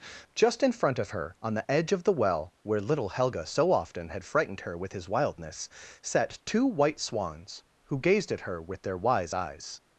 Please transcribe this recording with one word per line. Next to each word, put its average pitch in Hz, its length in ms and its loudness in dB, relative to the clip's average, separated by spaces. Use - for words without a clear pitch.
Just 233 300 4
in 262 80 4
front 139 260 2
of 107 140 -4
her, 87 320 -6
on 113 100 -2
the 107 160 -4
edge 156 220 2
of 185 140 0
the 214 60 6
well 95 520 2
where 107 180 0
little 113 280 0
Helga 117 360 0
so 165 260 2
often 85 380 0
had 92 160 -8
frightened 147 360 -2
her 87 140 -8
with 92 180 -6
his 92 140 -8
wildness, 95 640 -4
sat - 420 -2
two 233 220 2
white 160 340 2
swans, 87 640 -6
who 143 160 -4
gazed 185 320 2
at 104 100 -2
her 90 180 -6
with 85 220 -10
their 95 160 -4
wise 92 380 2
eyes. 85 480 -6